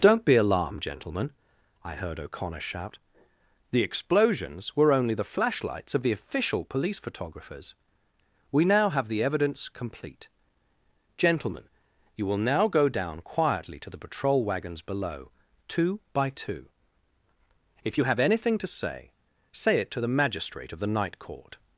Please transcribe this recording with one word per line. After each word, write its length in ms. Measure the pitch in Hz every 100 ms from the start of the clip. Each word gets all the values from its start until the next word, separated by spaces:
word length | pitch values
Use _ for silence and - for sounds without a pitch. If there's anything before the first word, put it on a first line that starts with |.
"Don't 240 | 202 226
be 100 | 160
alarmed, 460 | 120 104 92 78 78
gentlemen," 480 | 78 73 85 85 139 _ _ _ _ _
I 100 | 87
heard 260 | 78 90 80
O'Connor 420 | 73 - 92 82
shout, 360 | - 90 90 - _ _ _ _ _ _ _
"the 140 | 127
explosions 920 | 101 - - 185 226 170 76 85 -
were 160 | - 151
only 220 | 135 120
the 180 | 110 101
flashlights 640 | - 233 - 139 82 -
of 80 | 139
the 100 | 123
official 540 | 104 - 277 - 95
police 320 | - 131 175 202
photographers. 800 | - - 85 78 - 71 - - _ _ _ _ _ _ _
We 140 | 139
now 240 | 175 208 208
have 200 | 143 110
the 120 | 110
evidence 480 | 127 147 143 139 -
complete. 580 | - 120 - 73 - - _ _ _ _ _ _ _ _ -
Gentlemen, 500 | 170 170 110 69 - _ _ _ _
you 100 | -
will 160 | 98 101
now 260 | 113 147 214
go 220 | 165 143
down 320 | 120 87 80
quietly 580 | - - 156 92 78 76
to 120 | -
the 120 | -
patrol 400 | - - 139 139
wagons 380 | 104 92 87 82
below, 500 | - 98 92 73 65 _ _ _ -
two 340 | - 170 208 _
by 180 | 143 135
two. 400 | 135 - 80 65 _ _ _ _ _ _ _ _ _ _ _
If 160 | 110 -
you 80 |
have 160 | 135 120
anything 360 | 143 220 240 220
to 80 | 185
say, 440 | - 90 64 62 _ _ _ _
say 300 | - - 160
it 100 | -
to 100 | 123
the 140 | 117
magistrate 560 | 131 143 85 - - -
of 80 | 82
the 140 | 101
night 260 | 107 95 -
court." 380 | - 69 - - _